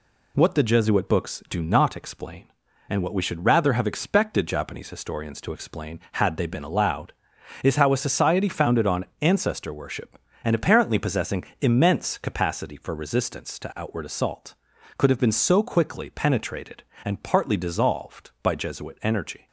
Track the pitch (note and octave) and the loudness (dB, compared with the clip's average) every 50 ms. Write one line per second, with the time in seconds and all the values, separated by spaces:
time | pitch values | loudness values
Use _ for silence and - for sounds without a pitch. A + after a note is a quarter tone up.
0 | _ _ _ _ _ _ _ C3+ D3+ - - D3+ B2+ G#2+ A#2 A#2 G#2+ A2 G#2 F#2+ | _ _ _ _ _ _ _ 2 2 4 4 2 2 4 4 4 4 4 4 2
1 | F2+ - A2 F#2 - - - - - - - F2 E2 D#2+ G2 B2+ D3+ - - - | 4 4 2 2 2 -2 -12 -14 -10 -6 -4 -4 0 2 4 4 4 2 0 -8
2 | - - - _ - G2 F2+ E2+ E2+ _ _ _ _ _ _ _ _ - G2+ G2+ | -12 -12 -10 _ -10 -10 -10 -14 -18 _ _ _ _ _ _ _ _ -4 -2 -2
3 | F2+ F2 F#2+ G2 E2+ - F2 E2 F2 A2+ C3+ E3 D3 D3 B2 A2+ G#2+ G#2 - - | -2 0 -2 -2 -2 -2 -4 0 2 4 4 6 4 2 2 2 0 -2 -4 -4
4 | - - - G3+ A3 G#3+ - G#2 F2 D#2 - D#2 - - - - - - - - | -8 0 2 2 2 2 0 -2 -2 0 -2 -4 -4 -4 -8 -12 -12 -12 -12 -12
5 | - - D#2+ D2+ D#2 D2+ C#2+ - - - D#2 - - - - E2 D2+ D#2 E2 E2 | -8 -6 -6 -6 -6 -8 -12 -10 -8 -8 -8 -8 -10 -12 -10 -10 -8 -8 -10 -12
6 | - - - - G#2 F#2 D#2+ F2 F2 D#2+ F2+ E2+ D2 D2 E2+ G#2 G#2 F2+ D2 D2 | -14 -12 -2 0 0 0 2 -2 -4 -4 -6 -8 -8 -4 0 0 0 0 0 -4
7 | D#2 - _ _ _ _ _ _ - - - - - C3+ B2+ C#3 C#3+ C#3 C#3 C3 | -8 -14 _ _ _ _ _ _ -20 -20 -14 0 0 2 4 4 4 4 4 0
8 | - C3+ - - D#3 D3+ F3 F#3+ G3+ F#3+ - - D3+ A#2+ B2 A#2 G#2+ G2+ F2+ F2+ | -2 -4 0 2 2 2 4 2 0 -2 0 2 2 4 4 4 4 2 0 0
9 | F#2+ _ _ _ C#3+ E3 F#3+ - - F#2+ - - - E2 D2+ D2 C#2+ C#2+ - - | -4 _ _ _ 2 2 2 2 0 -4 -4 -4 -8 -10 -10 -10 -10 -10 -10 -12
10 | - _ _ - _ _ _ _ - A2+ A2+ A2 - E3 G#3 A#3+ G#3+ B2 A2+ A#2 | -12 _ _ -20 _ _ _ _ 0 0 0 2 4 4 4 4 4 4 0 0
11 | - G#2+ G2 F#2+ E2+ - G2+ F#2 E2 - - _ - B2 A#2 B2 D#3 F3+ E3+ - | 0 0 0 -2 0 0 -2 -4 -4 -8 -8 _ 2 2 4 6 6 4 4 2
12 | - - - - - - - - F#2+ E2 D#2 - - D2+ D2+ D2 - - E2 D2+ | -2 -8 -10 -6 -8 -8 -2 0 0 0 0 -4 -10 -10 -10 -10 -8 -6 -6 -6
13 | D#2 C#2+ - B2 A#2+ - - - - - - - - - - - - - - E2 | -4 0 0 0 0 -2 -10 -12 -12 -12 -14 -12 -12 -12 -10 -10 -10 -8 -8 -8
14 | D#2 D2+ - - B2+ F#2+ C#2 - _ - - _ _ _ _ _ - - - - | -8 -8 -4 -4 -4 -4 -4 -8 _ -20 -20 _ _ _ _ _ -20 -20 -2 0
15 | - C3 C3 - B2+ A2+ G#2+ - - - F3+ G3+ G#3+ - - - - - - - | 2 2 4 4 2 2 2 2 2 4 4 2 2 2 0 0 0 0 -4 -12
16 | C#2+ - _ - - D3+ C#3 G#2+ - - D2+ D2 - - - - _ _ _ - | -12 -10 _ -2 0 2 2 0 -2 -6 -10 -10 -10 -12 -16 -20 _ _ _ -8
17 | - G#2 G2+ - - - - G3 F3 C#3 A2 F2+ F2+ F2 E2+ G2 A#2+ B2 D#2+ C#2+ | -6 -6 -6 -6 -2 0 0 0 2 0 -2 0 0 -2 0 2 2 0 0 -2
18 | - - - - _ - _ _ _ F#2 E2 D2+ - E2 D2 - D#2 D2+ - _ | -8 -14 -18 -20 _ -20 _ _ _ -2 -2 -2 -6 -8 -8 -8 -12 -12 -12 _
19 | - A2 A2+ G2+ - - - - _ _ | -2 -2 -2 -2 -4 -6 -12 -16 _ _